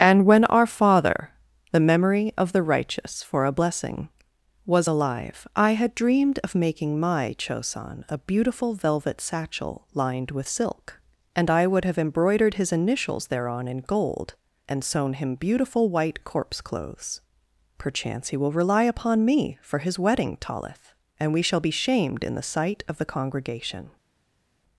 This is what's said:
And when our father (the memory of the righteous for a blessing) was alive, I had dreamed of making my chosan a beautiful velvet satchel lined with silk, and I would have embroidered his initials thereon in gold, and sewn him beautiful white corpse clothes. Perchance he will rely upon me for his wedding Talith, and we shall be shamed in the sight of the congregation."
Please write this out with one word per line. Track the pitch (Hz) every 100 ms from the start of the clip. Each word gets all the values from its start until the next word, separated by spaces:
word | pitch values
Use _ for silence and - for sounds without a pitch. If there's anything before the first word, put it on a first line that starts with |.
And | 185 196
when | 190 220
our | 220 233
father | 233 - 202 185 151 - - _ _ _ _
(the | 165
memory | 160 165 185 202 214
of | - 180
the | 190
righteous | 156 131 - - - -
for | - 143
a | 135
blessing) | 139 170 - 123 - 151 _ _ _ _ _
was | - 175 165
alive, | 151 143 120 - - - -
I | 214
had | 220 240
dreamed | - 240 262 277 269
of | -
making | 180 165 156 151 151
my | 175 160 123 -
chosan | - 120 - 107 - - -
a | 123
beautiful | - 196 240 - 240
velvet | 208 156 151 143 -
satchel | - 165 156 - 71 - _
lined | 143 131 127 127
with | 139 135
silk, | - 226 - - - _ _ _
and | - 165
I | 165 185
would | 190 185
have | 165
embroidered | 156 151 175 214 220
his | 202 185
initials | 165 180 269 - - -
thereon | 127 123 120 127
in | 127
gold, | 131 208 156 - - - _ _ -
and | 139
sewn | - 156 139
him | 135 139
beautiful | 127 175 247 262 233 226
white | 170 160 -
corpse | - 160 - -
clothes. | - 87 71 - - - _ _ _ _ _ _
Perchance | 143 135 117 113 -
he | 135
will | 143
rely | 160 180 208
upon | 240 226 233 220
me | 226 294 - -
for | - 143
his | 170 180
wedding | 190 247 135 -
Talith, | - 117 - - _ _ _ _
and | 151
we | 160
shall | 170 170
be | 156
shamed | - - 254 143 -
in | -
the | 110 -
sight | 160 165 208 -
of | 156
the | 151
congregation." | 139 131 139 131 117 - 92 - _ _ _ _ _ _ _ _